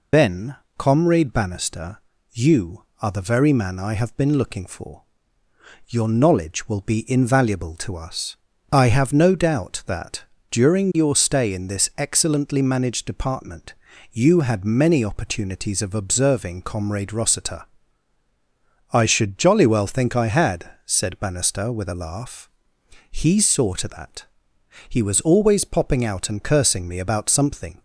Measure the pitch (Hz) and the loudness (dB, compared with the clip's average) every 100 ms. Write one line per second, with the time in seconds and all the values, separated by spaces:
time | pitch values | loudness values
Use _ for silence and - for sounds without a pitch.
0 | _ 147 120 90 117 - _ - 139 143 | _ 2 2 0 -10 -14 _ -4 2 2
1 | 170 170 143 123 95 90 - - 82 - | 4 2 2 -2 -4 -6 -8 -8 -12 -14
2 | _ _ _ 113 131 147 85 101 _ _ | _ _ _ 0 2 4 0 -12 _ _
3 | 107 98 92 120 147 135 95 92 101 104 | -6 -6 -2 2 2 2 -2 -6 -6 -4
4 | 120 - 139 147 110 101 90 - - - | -4 -2 0 0 -2 -6 -12 -14 -16 -18
5 | _ _ _ _ _ _ - - - 117 | _ _ _ _ _ _ -20 -20 -6 -2
6 | 110 113 156 127 80 - - 104 - 113 | 0 4 4 4 0 -10 -6 -6 -2 -4
7 | - 131 120 131 120 95 85 80 - 85 | 0 0 4 2 2 -2 -6 -8 -10 -8
8 | 82 - - - _ _ _ 139 123 127 | -10 -10 -10 -12 _ _ _ 4 6 4
9 | 135 143 180 185 170 143 90 - - 87 | 4 4 4 4 0 -2 -6 -12 -6 -8
10 | - - - _ _ 117 135 190 196 165 | -8 -16 -18 _ _ 2 4 4 0 2
11 | 151 135 - 143 113 92 92 98 - - | 2 2 2 0 0 -4 -6 -4 -4 -4
12 | 147 - 165 147 143 139 135 131 127 110 | -4 0 0 0 0 0 0 0 -2 -4
13 | - - 135 131 92 82 - - _ - | -8 -6 -6 -6 -10 -18 -18 -20 _ -20
14 | - 110 135 175 123 107 104 117 160 160 | -14 2 4 4 2 -2 0 2 4 2
15 | 107 - - - 95 92 107 98 104 107 | 0 -6 -8 -6 -6 -6 -6 -4 -4 -6
16 | 98 117 139 123 92 90 - 110 104 104 | -4 0 2 0 -4 -10 -8 -6 -4 -4
17 | 98 110 113 - - 82 - _ _ _ | -6 -4 -2 -2 -4 -10 -16 _ _ _
18 | _ _ _ _ _ _ _ _ _ 123 | _ _ _ _ _ _ _ _ _ 0
19 | 113 - 107 98 170 214 131 107 101 - | 2 2 -2 2 4 6 4 4 0 -2
20 | 123 120 113 123 151 87 - - - - | 0 0 0 2 0 -2 -12 -20 -4 -2
21 | 98 90 101 90 - - 110 113 92 90 | -2 -6 -8 -4 -4 -4 -6 -4 -6 -8
22 | 82 90 120 - - _ _ _ _ - | -8 -10 -12 -16 -20 _ _ _ _ -20
23 | _ - 151 202 - - 110 90 95 - | _ 0 2 2 2 2 0 -2 -8 -10
24 | 73 - - _ _ _ _ - - 127 | -16 -18 -20 _ _ _ _ -20 -6 -2
25 | 101 98 160 190 214 208 - 170 - 139 | 0 0 4 4 6 2 0 -4 0 -2
26 | 117 95 - 104 - 147 - 98 87 90 | -2 -4 -6 -6 0 2 2 -2 -6 -6
27 | 92 107 - - 143 - 85 90 | -2 -2 0 0 0 -2 -14 -14